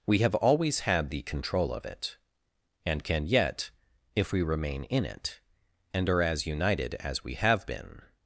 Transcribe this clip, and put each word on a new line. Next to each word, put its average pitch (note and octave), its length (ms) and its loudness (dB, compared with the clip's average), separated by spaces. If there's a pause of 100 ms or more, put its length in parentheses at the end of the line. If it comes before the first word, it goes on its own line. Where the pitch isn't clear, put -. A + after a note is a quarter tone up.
We G#2 140 4
have G#2 160 4
always D3 460 2
had D#2+ 280 2
the D2 120 -4
control D2 520 -2
of A1+ 120 -8
it, - 320 -10 (680)
and D#2 180 0
can D#2 220 0
yet, F#2 440 0 (460)
if G2 160 2
we F#2+ 100 2
remain D#2 440 -2
in B2 200 0
it, - 360 -10 (520)
and F#2 160 2
are F2+ 120 4
as D#2+ 260 0
united D2+ 480 0
as - 280 -6
we C2+ 120 -8
have A2 320 0
been. - 380 -12 (240)